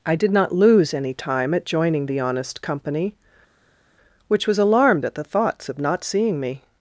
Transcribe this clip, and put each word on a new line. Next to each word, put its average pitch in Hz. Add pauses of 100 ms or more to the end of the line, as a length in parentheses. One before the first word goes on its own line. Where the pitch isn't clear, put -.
I 160
did 190
not 196
lose 196
any 135
time 131
at 175
joining 160
the 139
honest 127
company, 151 (1120)
which 208
was 208
alarmed 208
at 120
the 147
thoughts -
of 135
not 147
seeing 202
me. 131 (180)